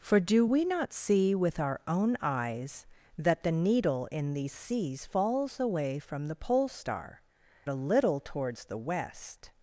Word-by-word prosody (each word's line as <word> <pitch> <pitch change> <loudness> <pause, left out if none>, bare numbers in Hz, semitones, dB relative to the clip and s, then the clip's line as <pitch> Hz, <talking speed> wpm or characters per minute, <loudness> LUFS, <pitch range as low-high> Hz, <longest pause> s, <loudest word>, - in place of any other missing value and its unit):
For 210 - +5
do 220 +5 +5
we 275 +8 +4
not 355 -5 -1
see 195 -1 +4
with 175 -4 0
our 140 -3 -2
own 205 +9 +2
eyes 125 -1 -3 0.3
that 165 0 +2
the 170 - +2
needle 165 - +2
in 145 -2 -3
these 140 -1 -4
seas 160 - -3
falls 250 +8 0
away 150 - -1
from 145 0 -7
the 155 - -5
Pole 255 +8 +1
Star - - -8 0.5
a 140 - -1
little 145 - +3
towards 130 -5 -6
the - - -8
west 165 +9 -6
165 Hz, 160 wpm, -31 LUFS, 140-230 Hz, 0.5 s, For